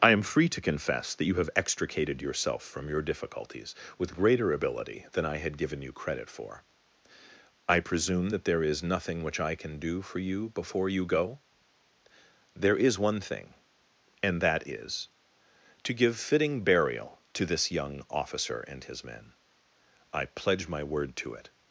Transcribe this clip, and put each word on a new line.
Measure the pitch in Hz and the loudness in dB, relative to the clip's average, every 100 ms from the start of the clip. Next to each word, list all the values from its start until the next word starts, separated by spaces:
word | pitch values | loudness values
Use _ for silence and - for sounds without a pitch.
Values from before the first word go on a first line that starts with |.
I | - | 8
am | 104 | 6
free | 107 - 170 | 6 4 4
to | - | 2
confess | 85 73 - 64 - | -2 0 -2 -2 -4
that | - | -2
you | 80 | 0
have | 90 - 101 | 2 2 0
extricated | - - 82 - 76 65 | 0 -4 -2 -2 -2 -2
yourself | 69 - - 60 | -4 -2 -2 -4
from | - 67 73 | -6 -10 -2
your | 76 | -2
difficulties | 76 76 - - - 57 - - - - | -2 -4 -6 -10 -10 -12 -14 -16 -18 -6
with | 90 - | -6 4
greater | 104 123 104 | 4 6 4
ability | 73 73 58 58 - - | 2 0 -2 -6 -10 -4
than | - 80 | -2 -2
I | 78 | -2
had | 80 73 | -4 -2
given | 73 71 | -4 -4
you | 67 | -10
credit | - - 67 - | -8 -6 -4 -8
for. | - 52 - _ _ _ _ _ - - - - _ - | -12 -12 -12 _ _ _ _ _ -20 -20 -20 -20 _ 2
I | 87 | 2
presume | - 85 87 90 92 | 4 0 2 2 2
that | 101 | 0
there | - 85 | 2 2
is | 78 76 | 2 0
nothing | 87 90 - 85 | 0 -2 -2 -4
which | 78 - | -4 -2
I | 78 80 | -2 -4
can | 80 76 | -8 -6
do | 82 90 | -4 -4
for | 92 90 | -4 -4
you | 92 95 110 | -2 -2 -4
before | - 90 95 95 | -6 -4 -2 0
you | 95 | 0
go?' | 87 80 90 139 _ _ _ _ _ _ _ - _ _ _ | 2 2 2 -4 _ _ _ _ _ _ _ -20 _ _ _
'There | - 95 104 | 0 2 4
is | 127 98 | 4 4
one | 104 104 | 0 0
thing.' | 98 50 50 - _ _ _ _ _ _ | -4 -8 -8 -20 _ _ _ _ _ _
'And | 101 87 | 0 2
that | 85 80 - | 2 2 -4
is?' | 60 53 - - _ _ _ _ _ - _ | -10 -8 -10 -10 _ _ _ _ _ -20 _
'To | - | -6
give | 120 120 117 | 4 4 4
fitting | - 151 151 139 | 2 4 4 2
burial | 98 87 71 58 53 - _ | 6 6 6 0 -8 -16 _
to | - 90 | -4 0
this | 82 - | 0 0
young | 85 71 71 - | -2 -4 -8 -4
officer | 73 67 - - 58 | -4 -2 -4 -4 -6
and | - 67 | -8 -12
his | - - | -10 -12
men.' | 60 57 55 _ _ _ _ _ _ _ _ | -12 -16 -18 _ _ _ _ _ _ _ _
'I | 76 69 | -6 -6
pledge | - 101 95 85 | -2 0 0 -2
my | 76 | -6
word | 73 73 69 - | -2 -2 -2 -6
to | - | -10
it.' | 57 - _ _ | -12 -16 _ _